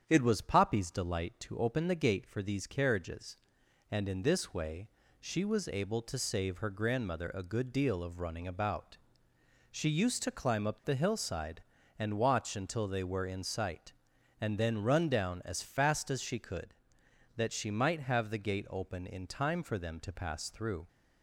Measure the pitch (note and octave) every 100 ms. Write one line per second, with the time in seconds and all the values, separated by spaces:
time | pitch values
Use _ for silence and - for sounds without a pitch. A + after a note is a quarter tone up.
0 | _ D#3+ A#2+ G#2+ - E3+ G3+ A2 F2+ -
1 | F2 E2+ E2+ - - A2+ A#2 D#3 F3 F3
2 | C3+ F#2+ - G#2+ G2 G2 - - C#3 G#2
3 | E2+ - - - _ _ _ _ _ G#2+
4 | G2 F#2+ A2 F#3 - F2+ D#2 E2 G#2+ _
5 | _ _ - D#3+ G3+ G#3+ F3 G2 G2+ A2+
6 | - C3 - G#2 F#2+ F2+ G#2+ G2 A2+ C3
7 | G#2 E2 E2+ F#2+ F2+ A2 C3 C3 C#3 F#2
8 | E2+ F2 E2+ D#2+ F2+ F2+ G#2 F2 - -
9 | _ _ _ _ _ _ _ - D#3 D3+
10 | A#3+ - - - C3 A2 G#2 - - C3
11 | F3+ A3 - E2+ D#2 E2+ - _ _ -
12 | G#2+ G#2 B2+ A#2+ - G#2 F#2+ A#2 G2+ F#2+
13 | F#2 F#2 F#2+ F#2+ F#2 - G2+ E2 - _
14 | _ _ _ _ G#2+ G#2 A2+ A2 G#2+ D3+
15 | E3+ B2 F#2 F2 F2+ E2+ - - D3 D3+
16 | - C3 - A#2+ - F2 - _ _ _
17 | _ _ _ - A2+ - A2 G#2 C#3+ E3
18 | C3 A#2+ G#2+ A2 G#2+ G2 - F#2 F#2 F#2
19 | F#2 F#2 F#2 - C#3+ F3 - G#2 E2+ E2
20 | - - F2 D2+ - - A2+ F2 E2 _
21 | _ _